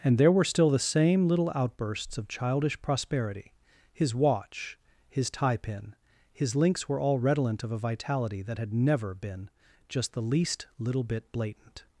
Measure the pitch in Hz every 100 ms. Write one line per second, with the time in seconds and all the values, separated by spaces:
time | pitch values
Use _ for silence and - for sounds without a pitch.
0 | 135 120 151 190 175 - 160 139 - 156
1 | 160 190 175 170 170 139 123 - 107 107
2 | - - 104 - 123 135 147 - - 135
3 | - 139 110 98 - _ _ _ _ -
4 | 147 120 147 110 - - - - _ _
5 | _ 139 123 - 135 117 - 101 104 -
6 | _ _ _ - 135 131 170 180 - 139
7 | 139 135 127 147 123 110 113 113 117 113
8 | - 139 113 98 98 110 110 113 131 147
9 | 104 92 104 92 98 _ _ _ _ 127
10 | - - 113 151 170 - - - 113 131
11 | 117 113 _ 120 110 - - - - _